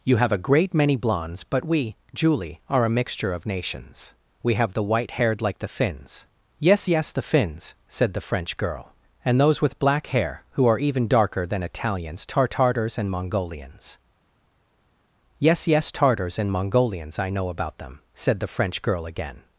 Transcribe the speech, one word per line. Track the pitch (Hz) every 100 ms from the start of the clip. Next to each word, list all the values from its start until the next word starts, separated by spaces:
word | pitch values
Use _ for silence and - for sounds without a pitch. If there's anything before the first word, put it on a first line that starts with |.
You | - 117
have | 120
a | 101
great | 92 143 185
many | 160 147
blondes, | 131 113 92 82 87
but | - 135
we, | 156 160 123 - _
Julie, | - 160 139 82 78 -
are | 139
a | 117
mixture | 113 123 - 104
of | 87
nations. | 104 95 - 67 - - - _ _ _
We | 120
have | 110 113
the | 113
white | 101 110 120
haired | - 117 107
like | 107 -
the | -
Finns,"" | - 113 71 67 - - _ _ _
Yes, | 156 202 -
yes, | 160 156
the | -
Finns," | - 151 95 78 - - _
said | - 113
the | 98 -
French | 98 85 -
girl.' | 92 76 - _ _ _ 127
And | 123
those | 147 151
with | 147 -
black | 139 147 -
hair, | 127 82 - _
who | - 123
are | 110
even | 147 131 110
darker | 120 104 - 87
than | 98
Italians; | 87 - 113 95 80 85 -
Tartars | 143 127 - 127 120 110 -
and | 101
Mongolians,"" | 92 92 101 87 78 69 71 - - _ _ _ _ _ _ _ _ _ _ _ _ _ _
Yes, | 147 165 -
yes, | 147 -
Tartars | - 139 110 90 -
and | 101
Mongolians; | 95 98 123 127 92 78 -
I | 95
know | 98 92
about | 87 80 -
them," | 67 67 _
said | - - 104
the | 98
French | - 98 -
girl | - 90 82
again. | 82 76 60 _